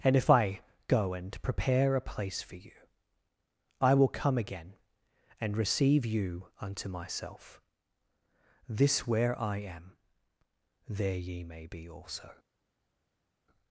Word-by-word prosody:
"And 130 Hz, 0 st, +6 dB
if 135 Hz, +3 st, +3 dB
I 105 Hz, -9 st, +6 dB, 0.3 s
go 105 Hz, -8 st, +2 dB
and 90 Hz, +2 st, -9 dB
prepare 130 Hz, +1 st, +2 dB
a 130 Hz, -, +1 dB
place 100 Hz, -5 st, -5 dB
for -, -, -14 dB
you, 90 Hz, -, -17 dB, 1.1 s
I 130 Hz, +1 st, +6 dB
will 135 Hz, 0 st, +7 dB
come 135 Hz, 0 st, 0 dB
again 95 Hz, -5 st, -6 dB, 0.6 s
and 105 Hz, -2 st, -3 dB
receive 135 Hz, +6 st, +3 dB
you 95 Hz, -5 st, -3 dB
unto 100 Hz, 0 st, -7 dB
myself; 90 Hz, -2 st, -9 dB, 1.1 s
this 140 Hz, +4 st, +3 dB
where 120 Hz, +2 st, +2 dB
I 105 Hz, -3 st, -3 dB
am, 90 Hz, -3 st, -11 dB, 0.9 s
there 100 Hz, -3 st, -2 dB
ye 90 Hz, -1 st, -7 dB
may 80 Hz, -1 st, -13 dB
be 85 Hz, +1 st, -13 dB
also." 85 Hz, -1 st, -11 dB
100 Hz, 125 wpm, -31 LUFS, 90-125 Hz, 1.1 s, will